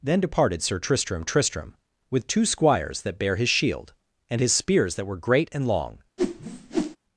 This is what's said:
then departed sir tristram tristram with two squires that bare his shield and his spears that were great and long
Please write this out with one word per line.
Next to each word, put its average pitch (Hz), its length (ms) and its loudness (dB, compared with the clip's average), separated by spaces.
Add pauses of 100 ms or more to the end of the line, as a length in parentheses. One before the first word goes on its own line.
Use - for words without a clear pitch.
then 165 160 2
departed 127 440 2
sir 95 160 -2
tristram 95 440 -2
tristram - 520 0 (340)
with 131 180 -2
two 220 180 2
squires 95 580 2
that 95 160 -6
bare 98 160 2
his 117 140 0
shield 80 440 -2 (360)
and 120 120 -2
his 123 120 2
spears 143 420 2
that 98 120 -6
were 98 100 -6
great 127 340 2
and 139 160 -4
long 69 340 -2 (1160)